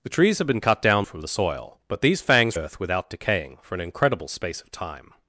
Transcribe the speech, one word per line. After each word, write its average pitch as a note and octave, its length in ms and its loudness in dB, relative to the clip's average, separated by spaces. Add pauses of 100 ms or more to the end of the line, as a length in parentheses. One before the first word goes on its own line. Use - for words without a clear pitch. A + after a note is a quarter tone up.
The - 60 -12
trees G3+ 300 4
have E3+ 80 -2
been A#2+ 140 0
cut A2 200 2
down G#2 240 4
from D#2+ 200 -8
the D#2 60 -10
soil, D2+ 500 -4 (100)
but F2 140 -4
these E3 180 2
fangs A#2 380 4
earth D#2 260 -6
without F2+ 320 -4
decaying D#2+ 500 -4
for - 140 -10
an F2+ 60 -6
incredible F2 460 -2
space - 340 -8
of - 100 -20
time. D2+ 420 -12 (140)